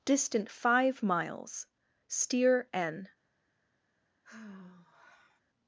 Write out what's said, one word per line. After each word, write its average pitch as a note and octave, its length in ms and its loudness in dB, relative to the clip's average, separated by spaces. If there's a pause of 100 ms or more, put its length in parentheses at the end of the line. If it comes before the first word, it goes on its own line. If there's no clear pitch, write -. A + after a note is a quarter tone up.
distant C4 460 0
five B3+ 540 2
miles: E3+ 640 -2 (400)
steer B3 680 2
N. F3+ 360 -4 (2500)